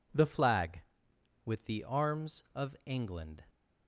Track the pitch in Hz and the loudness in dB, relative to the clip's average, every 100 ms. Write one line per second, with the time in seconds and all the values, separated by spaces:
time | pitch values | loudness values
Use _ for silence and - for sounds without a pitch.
0 | _ 143 156 - 131 104 85 - - _ | _ 2 2 6 4 4 2 -4 -18 _
1 | _ _ _ _ - 110 - 107 113 135 | _ _ _ _ -4 -4 -2 -4 -2 0
2 | 151 151 156 - _ 143 139 139 - 131 | 0 -2 -6 -10 _ -6 -6 -8 -6 -4
3 | 110 87 80 78 - _ _ _ | -2 -4 -8 -12 -18 _ _ _